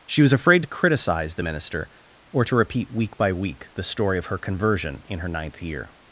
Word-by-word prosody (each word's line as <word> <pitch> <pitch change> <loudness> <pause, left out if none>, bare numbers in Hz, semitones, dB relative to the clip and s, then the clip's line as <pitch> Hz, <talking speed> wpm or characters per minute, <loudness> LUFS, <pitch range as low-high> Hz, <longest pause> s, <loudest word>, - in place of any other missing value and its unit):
She 150 - +3
was 140 -1 +8
afraid 175 +4 +6
to - - -6
criticize 90 - +2
the 90 - -5
minister, 80 -3 -2 0.4
or 120 - +2
to 125 - 0
repeat 115 +1 +1
week 110 -2 -4
by 95 - +2
week 90 -7 -7
the - - -7
story 95 -4 -1
of - - -8
her 95 - -4
conversion 95 -7 -2
in - - -7
her 90 +1 -6
ninth 80 -2 -8
year. 80 -4 -9
95 Hz, 215 wpm, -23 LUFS, 80-115 Hz, 0.4 s, was